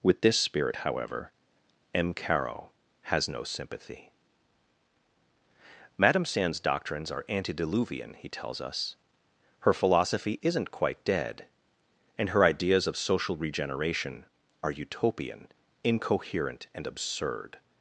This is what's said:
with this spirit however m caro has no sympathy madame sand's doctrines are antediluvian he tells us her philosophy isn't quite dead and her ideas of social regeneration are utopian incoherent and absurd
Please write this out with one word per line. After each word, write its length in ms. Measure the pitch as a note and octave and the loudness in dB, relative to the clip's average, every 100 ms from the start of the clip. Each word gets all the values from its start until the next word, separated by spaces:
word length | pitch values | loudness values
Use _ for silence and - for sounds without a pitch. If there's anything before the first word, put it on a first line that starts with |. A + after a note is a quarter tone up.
with 180 | F#2 - | 4 6
this 160 | A2+ - | 4 4
spirit 400 | - D#2 C2 - | 0 0 -2 -2
however 540 | - B1 A1+ A#1+ - _ _ _ _ _ _ | -4 -4 -4 -8 -10 _ _ _ _ _ _
m 200 | F2 F2 | 0 0
caro 560 | E2+ - D#2 B1 - - _ _ _ | -2 0 2 0 -6 -14 _ _ _
has 260 | - D#2+ D2+ | -2 -2 0
no 140 | B1+ | -6
sympathy 680 | - - C2+ - - - - _ _ _ _ _ _ _ _ _ _ _ _ _ _ _ - - - - | -8 -10 -10 -12 -12 -18 -18 _ _ _ _ _ _ _ _ _ _ _ _ _ _ _ -20 -20 -18 4
madame 280 | G2+ F#3+ | 4 4
sand's 360 | E3+ - F2 - | 0 0 0 0
doctrines 500 | - C#2 - D2+ D#2 | 0 0 -2 -6 -6
are 140 | D2 - | -8 -4
antediluvian 880 | G2+ F#2 D#2+ D#2+ G#2 A#2 C2 A#1 - | -4 -2 -4 -2 0 -2 -6 -10 -14
he 100 | - | -12
tells 320 | - A#1 - | -10 -8 -8
us 340 | B1+ - - - _ _ _ _ _ _ | -8 -6 -8 -10 _ _ _ _ _ _
her 120 | - | 2
philosophy 680 | - F#2+ F2 F2+ G#2+ - F2+ | 4 6 6 4 0 -2 -2
isn't 280 | E3 F3 F#2+ | 0 0 -4
quite 340 | - C#2+ - | 0 -2 0
dead 420 | - F#2 A#1+ A1 - _ _ _ _ _ _ - | -2 0 -2 -8 -20 _ _ _ _ _ _ -4
and 120 | G2 | 0
her 140 | G#2 | 6
ideas 420 | F2+ D#2 F2+ F#2+ E2+ | 6 6 2 4 2
of 100 | - | -2
social 400 | - F#2 - D#2+ | 0 0 0 -2
regeneration 880 | D#2+ C#2+ C#2+ C2+ D#2+ E2 C#2 B1 - _ _ _ | -4 -4 -4 -2 -2 -2 -6 -8 -16 _ _ _
are 100 | D2+ | -4
utopian 760 | C#2+ C#2+ - A#2 - C2 G#1+ - _ _ _ | -4 -8 0 0 0 -8 -8 -18 _ _ _
incoherent 840 | A#2+ A#2 - G2 - F2 C#2 A#1+ - | 0 2 2 0 0 -2 -2 -6 -12
and 140 | - C2 | -8 -8
absurd 720 | - - - D2 A1+ G1+ - _ _ | -6 -8 -4 -4 -4 -10 -18 _ _